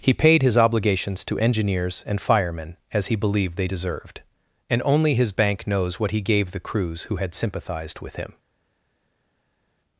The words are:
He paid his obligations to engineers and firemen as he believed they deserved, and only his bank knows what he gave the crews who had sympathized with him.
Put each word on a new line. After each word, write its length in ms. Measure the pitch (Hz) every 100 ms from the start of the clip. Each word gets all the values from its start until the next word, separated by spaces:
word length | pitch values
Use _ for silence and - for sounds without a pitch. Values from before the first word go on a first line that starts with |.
He 140 | -
paid 260 | 120 156 160
his 160 | 131 110
obligations 640 | 113 113 101 95 - 95
to 120 | - 107
engineers 640 | 117 110 104 92 90 - -
and 120 | 101
firemen 560 | - 110 87 82 80 - _
as 160 | 107 -
he 80 |
believed 400 | 110 104 101 92
they 120 | 85
deserved, 560 | 92 95 90 78 - - _ _ _ _ _
and 120 | 123
only 320 | 135 147 156
his 180 | 123 117
bank 340 | - 104 101 -
knows 320 | 101 90 -
what 140 | 104
he 80 | 107
gave 320 | 98 104 92
the 80 | 92
crews 420 | - 107 87 82
who 140 | - 90
had 180 | 92
sympathized 640 | - 110 92 - 82 82 -
with 160 | -
him. 180 | - - _ _ _ _ _ _ _ _ _ _ _ _ _ _ _ _